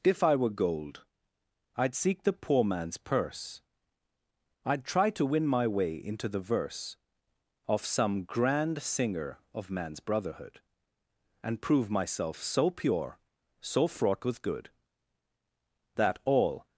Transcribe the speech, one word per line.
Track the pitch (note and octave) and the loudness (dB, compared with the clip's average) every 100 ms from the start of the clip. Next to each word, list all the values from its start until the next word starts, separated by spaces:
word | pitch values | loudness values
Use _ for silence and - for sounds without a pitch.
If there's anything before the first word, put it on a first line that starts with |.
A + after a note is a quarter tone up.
If | F#3 F#3+ | 2 4
I | E3+ | 4
were | C#3+ A#2+ | 6 2
gold, | G#2 F2+ D#2+ D2+ - _ _ _ _ _ _ _ | 2 0 0 -6 -12 _ _ _ _ _ _ _
I'd | - C3 | -2 -2
seek | - F#3+ F#3 | 0 -2 0
the | - | -2
poor | F#3+ - C3+ | -2 2 4
man's | G#2+ F2+ E2+ - | 4 0 -4 -10
purse. | - C3+ D#2+ - - - _ _ _ _ _ _ _ _ _ _ | -2 0 0 -8 -14 -16 _ _ _ _ _ _ _ _ _ _
I'd | B2+ C#3 | -2 -2
try | - F3+ G#3+ | 0 2 2
to | - | 2
win | C#3 D#3 | 2 2
my | D#3 B2+ A#2+ | 2 2 2
way | G2 F2 | 2 0
into | D#2+ G2+ G#2+ G#2+ | -2 -6 -6 -4
the | G2 | -4
verse | F#2 A2+ C#2 - - - _ _ _ _ _ _ - | 0 -2 -2 -8 -12 -16 _ _ _ _ _ _ -2
Of | G#2+ | -2
some | - - A2 G2 | 0 0 2 0
grand | F2+ A#2 B2+ C#3+ D#3 D3+ | -2 0 2 2 -2 -4
singer | - - A#2 F2 C#2+ B1+ _ | -4 -2 0 -2 -6 -10 _
of | A2+ F#2+ | -10 -6
Man's | F#2 D#2+ D2+ | -6 -6 -8
Brotherhood, | - G#2+ F2 D#2 C#2 - _ _ _ _ _ _ _ _ | -2 -2 -2 -10 -14 -16 _ _ _ _ _ _ _ _
And | A2+ A2+ | -6 -6
prove | - D3 G#2 | 2 2 2
myself | G#2 F2+ - E2 - | 0 -2 -2 -4 -4
so | - - E3 | -2 2 2
pure, | F3 D3 F2+ C2 - _ _ _ _ | 0 0 0 -2 -12 _ _ _ _
so | - B2+ E3 | -4 0 0
fraught | - G#2+ G2 | 2 0 2
with | B2 A#2+ | -2 -4
good. | G2 C#2 - _ _ _ _ _ _ _ _ _ _ _ _ - | -6 -6 -10 _ _ _ _ _ _ _ _ _ _ _ _ 0
That | G#2 - | 0 2
all | - C3+ F2+ C2+ _ | 2 4 4 -2 _